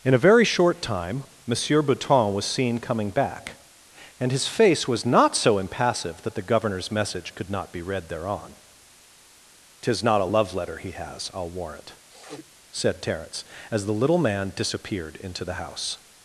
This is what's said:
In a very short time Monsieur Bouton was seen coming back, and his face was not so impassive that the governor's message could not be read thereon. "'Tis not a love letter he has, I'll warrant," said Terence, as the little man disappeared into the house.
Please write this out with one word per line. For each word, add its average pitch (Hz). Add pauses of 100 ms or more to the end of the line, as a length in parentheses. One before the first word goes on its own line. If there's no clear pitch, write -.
In 131
a 123
very 226
short 175
time 101 (200)
Monsieur 147
Bouton 127
was 101
seen 120
coming 110
back, 98 (640)
and 123
his 135
face 190
was 117
not 196
so 110
impassive 95
that -
the 113
governor's 101
message 104
could 92
not 95
be 87
read 92
thereon. 82 (1300)
"'Tis 104
not 107
a 90
love 104
letter 85
he 95
has, -
I'll 90
warrant," 87 (760)
said -
Terence, 82 (260)
as 101
the 110
little 139
man 101
disappeared 92
into 92
the 87
house. - (260)